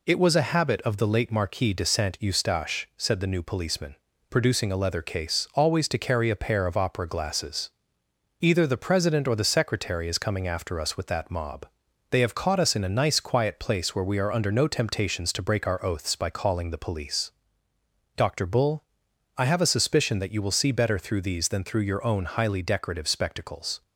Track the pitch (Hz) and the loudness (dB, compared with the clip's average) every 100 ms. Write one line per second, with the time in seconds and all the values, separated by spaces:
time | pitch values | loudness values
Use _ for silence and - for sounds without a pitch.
0 | - 175 180 160 123 170 156 107 120 101 | 0 4 6 4 2 2 2 0 0 0
1 | 107 113 123 110 101 - 120 92 95 - | 2 2 2 0 0 0 0 2 0 0
2 | 98 - 101 90 - 85 76 - - _ | 0 -2 -2 0 0 -2 -2 -8 -8 _
3 | - 104 95 92 85 98 85 - 71 - | -2 0 0 -2 -4 -6 -4 -6 -8 -16
4 | _ _ _ 131 123 123 104 95 98 87 | _ _ _ 2 2 2 0 0 0 -2
5 | - 87 80 - - - 156 165 147 120 | -4 -6 -2 -4 -2 2 2 2 0 -2
6 | - 120 117 104 - 107 90 101 92 - | 0 2 2 0 0 0 2 0 -2 -2
7 | 87 87 76 - 73 - - _ _ _ | -6 -4 -4 -6 -6 -8 -10 _ _ _
8 | _ _ _ _ 170 170 156 127 - 185 | _ _ _ _ 4 4 4 0 2 2
9 | 170 151 135 110 104 160 160 107 - 87 | 4 2 2 2 2 2 0 -4 -4 -4
10 | 85 82 - 95 92 85 - 85 78 - | -2 -2 -2 -2 -2 -4 -4 -4 -4 -6
11 | - 85 - 87 76 67 - _ _ _ | -4 -4 -4 -6 -6 -10 -16 _ _ _
12 | _ 131 120 - 185 190 165 107 95 107 | _ 2 2 2 0 2 2 2 0 2
13 | 151 - - 123 107 - - 101 - 101 | 2 0 2 2 2 -2 -2 0 0 -2
14 | 95 101 101 113 101 110 151 - 110 - | 0 0 2 0 2 2 2 0 -2 0
15 | 101 - 87 - 95 104 - 92 98 82 | -2 -2 -4 -2 0 0 0 -2 -2 -2
16 | - - 87 - 101 90 87 80 - 80 | -4 -4 -4 -2 0 0 -4 -6 -6 -6
17 | 73 - - _ _ _ _ _ _ _ | -6 -6 -6 _ _ _ _ _ _ _
18 | _ - 107 - 90 120 143 151 _ _ | _ 0 0 0 0 2 2 -2 _ _
19 | _ _ _ - 131 175 175 127 - 156 | _ _ _ -2 0 2 2 2 2 2
20 | - 104 92 107 101 - 143 120 117 101 | 2 -2 -2 -2 0 0 2 2 2 0
21 | - 104 92 85 - 101 92 113 101 98 | 0 -2 0 -2 0 -2 0 0 2 0
22 | 120 104 85 - 113 95 90 98 - 82 | 0 0 0 0 0 0 0 -2 -2 -4
23 | 76 - 87 - - 80 - - _ | -4 -2 -2 -4 -12 -10 -8 -8 _